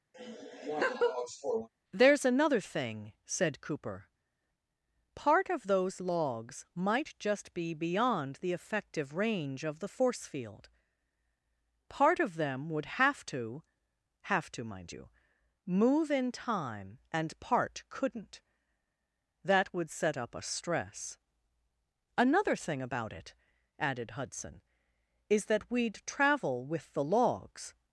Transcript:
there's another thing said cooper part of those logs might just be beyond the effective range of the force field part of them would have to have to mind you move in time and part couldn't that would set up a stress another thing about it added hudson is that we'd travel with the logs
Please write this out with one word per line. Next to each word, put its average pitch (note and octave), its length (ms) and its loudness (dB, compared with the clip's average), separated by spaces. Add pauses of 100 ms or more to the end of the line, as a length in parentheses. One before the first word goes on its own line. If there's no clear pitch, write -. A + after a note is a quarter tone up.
(1900)
there's C4 320 6
another C4 360 4
thing A2 520 -6 (120)
said - 360 -2
cooper G#2 480 -8 (1040)
part E4+ 340 4
of E4+ 160 -2
those F#3+ 360 2
logs D3 760 -2
might G#3 440 0
just - 360 -4
be E3+ 200 -4
beyond E3+ 600 0
the F3+ 160 -4
effective D#3+ 640 -4
range E3 500 -2
of D#3 140 -4
the G3+ 100 -8
force - 380 0
field A2+ 420 -10 (1200)
part E4 300 4
of A3+ 160 0
them D3 340 -2
would D3+ 280 -4
have C4+ 300 2
to B2 360 -6 (600)
have F#3 280 0
to B2 140 -10
mind F#2 280 -10
you B1+ 200 -14 (560)
move B3+ 440 4
in B3+ 220 2
time A#2 680 -4 (120)
and D#3+ 300 -2
part - 480 0
couldn't - 520 -6 (1000)
that F#3+ 300 4
would E3+ 160 -2
set D3+ 260 -2
up A#2+ 180 -6
a F2+ 80 -6
stress - 760 -4 (1000)
another C#4+ 380 4
thing C#3 260 -4
about A#2+ 300 -4
it E2+ 220 -14 (440)
added B2+ 340 -2
hudson F#2+ 500 -10 (680)
is G#3 180 2
that G#3+ 240 0
we'd A#3 260 0 (100)
travel F3 600 0
with D3+ 280 -6
the C#3+ 100 0
logs F3+ 680 0 (200)